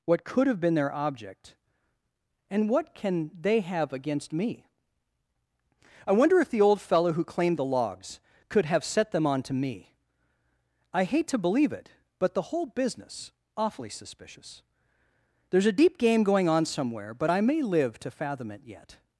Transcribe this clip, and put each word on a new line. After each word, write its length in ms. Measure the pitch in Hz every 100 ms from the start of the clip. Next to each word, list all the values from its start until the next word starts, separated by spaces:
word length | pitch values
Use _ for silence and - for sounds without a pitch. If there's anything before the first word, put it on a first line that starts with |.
What 180 | - 165
could 240 | - 247 269
have 120 | 202
been 140 | 170
their 200 | 160 143
object, 600 | 143 147 131 101 - - _ _ _ _ _ _ _ _ _ _
and 200 | 202 214
what 260 | 269 320
can 360 | - 208 175 156 170
they 220 | 180 226
have 320 | 175 175 147
against 400 | 131 143 147 -
me? 340 | 156 220 - _ _ _ _ _ _ _ _ _ _ _ _ _ - -
I 60 |
wonder 280 | 202 311 370
if 100 | 285
the 120 | 226
old 180 | 208 202
fellow 320 | - 175 175
who 120 | 165
claimed 340 | 165 - 175 160
the 60 |
logs 560 | 135 131 113 95 - - _ _ _
could 180 | 214 156
have 180 | 170
set 280 | - - 214
them 140 | 165 156
on 160 | 135
to 100 | -
me? 400 | 131 135 98 - _ _ _ _ _ _ _ _ _ _
I 100 | 175
hate 240 | 190 294 320
to 100 | 247
believe 360 | 180 233 277
it; 180 | 98 - _ _ _
but 160 | 185
the 140 | 202 -
whole 160 | 330
business 680 | 302 - 262 - - - - _ _ -
awfully 320 | 220 - 113
suspicious. 720 | - 101 - 90 - - - _ _ _ _ _ _ _ _ _
"There's 160 | 180 208
a 160 | 196
deep 180 | 349 -
game 240 | 233 226
going 260 | 202 196 175
on 160 | 160
somewhere, 480 | 160 - 127 113 104
but 200 | 113 160
I 100 | 185
may 220 | 220 320
live 360 | 247 170 127 110
to 100 | -
fathom 420 | - 147 139 113
it 120 | 104 123
yet. 320 | 98 - - _